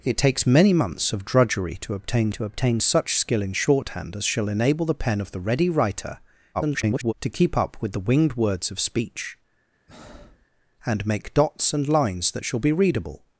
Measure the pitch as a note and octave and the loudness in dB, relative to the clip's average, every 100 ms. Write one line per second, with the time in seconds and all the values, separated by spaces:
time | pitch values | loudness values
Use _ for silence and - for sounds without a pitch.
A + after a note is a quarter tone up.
0 | C3+ A#2 C#3 - B2 C3 G3+ F3 G2+ - | -2 2 2 2 4 6 6 4 0 -4
1 | - G2+ G2 B2+ A#2+ - F2 - - G2 | -4 -4 2 4 4 2 -4 -6 -6 -6
2 | - A#2+ A2 G#2 G#2+ - B2+ A#2 - E3 | 0 0 0 -2 -6 0 0 2 2 0
3 | - - - A2 F#2+ F#2 - C3+ - - | 0 -4 0 -2 -2 -2 2 2 0 -10
4 | - G2+ - - G#2 G#2 B2 D#3 D#3+ D#3+ | -10 -6 -4 -2 -2 2 2 2 -2 -2
5 | - G#2 G2 F#2+ F#2+ C3 F3+ D#3 A2 - | 0 -2 -4 -6 -4 0 2 2 0 -2
6 | - - - _ _ - D3+ C#3+ A2 G#2+ | -10 -12 -20 _ _ -4 -2 0 0 0
7 | A2+ - - - F3 B2 - - A2 G2+ | -2 -2 -6 0 2 2 -2 -4 -6 -4
8 | F#2+ C3+ D#3 A#2+ A2 F#2 - G2 - - | 0 2 2 2 0 0 -6 -6 -4 -4
9 | G#2 - - - _ _ _ _ _ - | -4 -10 -12 -14 _ _ _ _ _ -20
10 | - - - _ _ _ _ _ - G#2 | -20 -20 -20 _ _ _ _ _ -4 -2
11 | G#2 G#2 - - D3+ - - D3 C#3 D3+ | 0 -4 0 2 2 0 -4 -2 2 2
12 | A#2+ F2+ - - - A#2+ D3 D#3 F#3+ A#2 | 2 -2 -4 -6 -6 -2 0 2 2 2
13 | D#2+ C#2+ _ | -6 -14 _